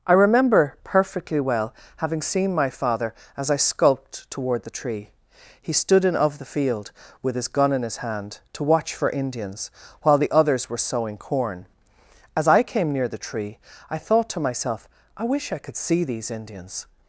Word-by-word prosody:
I 180 - +7
remember 205 - +6
perfectly 190 -5 +1
well 120 -4 -1 0.2
having 160 -1 -3
seen 190 -1 0
my 140 -4 +2
father 115 -3 -2 0.2
as 140 +1 -1
I 145 - +3
skulked 135 -1 +2
toward 125 -3 -2
the 115 - -13
tree; 105 -4 -6 0.5
he 160 - -5
stood 190 +4 +5
in 185 - +3
of 150 0 +1
the 135 - -12
field, 125 -8 -2 0.3
with 130 -1 -2
his 120 -1 -2
gun 140 +1 +3
in 130 - 0
his 115 -2 -4
hand, 105 -3 -7
to 150 - -5
watch 160 +1 +2
for - - 0
Indians, 115 -7 -5 0.3
while 150 -2 +7
the 150 - 0
others 145 -6 +4
were 120 - -5
sowing 115 -5 -2
corn. 110 -9 -4 0.7
As 155 0 0
I 195 - +8
came 175 - -1
near 130 -3 -1
the - - -8
tree, 105 -1 -7 0.3
I 160 - -3
thought 225 +6 +2
to 165 -6 -3
myself, 120 -2 -3 0.3
"I 225 - -4
wish 285 +4 -2
I - - -2
could - - -14
see 170 0 +1
these 115 -2 -5
Indians. 105 -4 -9
135 Hz, 185 wpm, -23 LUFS, 115-160 Hz, 0.7 s, I